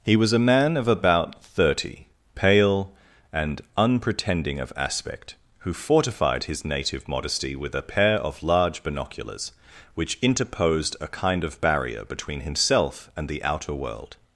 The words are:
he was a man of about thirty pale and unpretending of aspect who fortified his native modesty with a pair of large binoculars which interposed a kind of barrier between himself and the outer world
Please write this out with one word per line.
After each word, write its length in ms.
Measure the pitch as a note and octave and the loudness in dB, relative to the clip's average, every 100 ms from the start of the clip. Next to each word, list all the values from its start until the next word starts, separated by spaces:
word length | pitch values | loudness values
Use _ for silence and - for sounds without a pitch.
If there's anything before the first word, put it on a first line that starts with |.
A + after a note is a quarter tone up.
he 120 | - | 4
was 180 | G#2+ A2 | 4 6
a 60 | A#2 | 4
man 380 | A#2+ C3 D3 D#3+ | 4 4 4 2
of 100 | A#2 | 2
about 480 | A2 F#2+ E2+ D2 - | 2 4 4 0 -8
thirty 640 | - - D#2+ - - - - _ _ | -8 2 2 2 -6 -12 -20 _ _
pale 580 | - F#2+ G2+ G2+ G2 F#2+ - _ _ _ | 0 4 6 6 2 -2 -12 _ _ _
and 300 | D#2+ D2+ C#2+ - - | -4 -2 -4 -6 0
unpretending 800 | A2+ B2 A2+ G2+ - F2 D#2 C#2 | 2 2 0 -4 -2 -2 -2 -4
of 140 | B1 | -8
aspect 600 | - C2+ - - - - - _ _ | -6 -4 -4 -8 -12 -16 -20 _ _
who 140 | F#2 | -8
fortified 720 | E2+ - D#3 C#3 - D2 B1+ | -6 2 2 2 0 0 0
his 200 | - D2+ | -4 -6
native 420 | D2+ C#2+ C2+ C#2 - | -4 -4 -4 -8 -6
modesty 480 | C2 C#2+ - C2+ | -6 -4 -4 -6
with 200 | C#2 C#2+ | -6 -6
a 80 | C#2 | -6
pair 340 | - - G#2 G#2+ | -4 2 2 2
of 240 | D2 - | -2 -4
large 400 | D#2 F2 F2 D#2 | 2 2 2 -2
binoculars 680 | D#2+ C#2+ C2+ - G#1+ G1+ - _ - - - | -6 -6 -8 -10 -12 -10 -12 _ -20 -20 -12
which 240 | - E2 - | -6 -4 0
interposed 720 | B2+ C3 - - E2 D#2+ D2+ - | 2 2 -2 0 2 2 -2 -6
a 80 | D2+ | -10
kind 360 | - F#2 F#2 | -2 0 0
of 180 | D#2+ - | -2 0
barrier 420 | D#2+ D2 B1+ A1 | 0 2 -2 -8
between 380 | G#1 C2 - D2 | -10 -10 -8 -8
himself 680 | C#2 D2 - C3 C#2+ - - | -6 -2 2 4 2 -4 -14
and 140 | - D2 | -10 -6
the 140 | D2+ | -4
outer 320 | C#2 D2+ - | -2 -4 -4
world 420 | C#2+ C2 A1 - - _ | -6 -6 -8 -14 -20 _